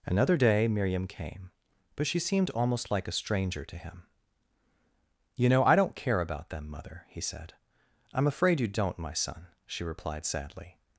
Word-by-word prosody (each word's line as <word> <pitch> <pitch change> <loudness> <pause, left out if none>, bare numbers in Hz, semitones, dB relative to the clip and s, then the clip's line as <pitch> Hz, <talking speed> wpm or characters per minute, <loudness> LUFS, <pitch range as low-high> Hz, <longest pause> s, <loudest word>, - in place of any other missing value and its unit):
Another 100 - +4
day 115 -6 +5
Miriam 95 -4 0
came, 95 -1 -11 0.4
but 150 - -1
she 170 +5 +1
seemed 190 +2 +1
almost 120 +1 -1
like 100 -3 -1
a 85 - -2
stranger 95 -8 -2
to 85 - -12
him. 90 0 -14 1.3
"You 125 0 +4
know, 130 +1 +6
I - - +8
don't 195 -1 +3
care - - 0
about - - -7
them, 75 -1 -9
mother," 75 - -13
he - - -12
said. - - -6 0.6
"I'm 135 +3 +3
afraid 170 0 +3
you 115 - +1
don't, 100 -3 -2
my 80 -3 -7
son," 80 +1 -3 0.2
she - - -6
replied 80 -2 -7
sadly. 70 +1 -6
100 Hz, 175 wpm, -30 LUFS, 85-130 Hz, 1.3 s, I